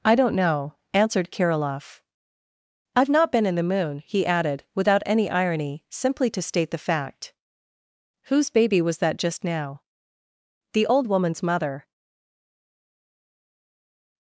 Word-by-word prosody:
"I 220 +1 +6
don't 250 -2 +3
know," 150 -5 0 0.2
answered 195 -3 +2
Kirillov. 150 -6 -2 0.9
"I've 255 +3 +4
not 315 +3 +4
been 230 -3 +3
in 185 -3 0
the 170 - 0
moon," 175 -5 -2
he 190 +5 -2
added, 165 -6 0
without 200 +1 +3
any 210 -1 +1
irony, 160 -5 -2
simply 260 -2 -1
to 190 - -4
state 170 -2 -2
the 165 - -3
fact. 155 -4 -4 0.9
"Whose 285 +1 +2
baby 225 -5 +4
was 165 -1 -1
that 160 -2 0
just 170 0 -3
now?" 150 -5 -5 0.9
"The 215 0 +2
old 260 +2 +3
woman's 185 -4 0
mother 155 -6 -2
180 Hz, 130 wpm, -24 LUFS, 160-215 Hz, 0.9 s, I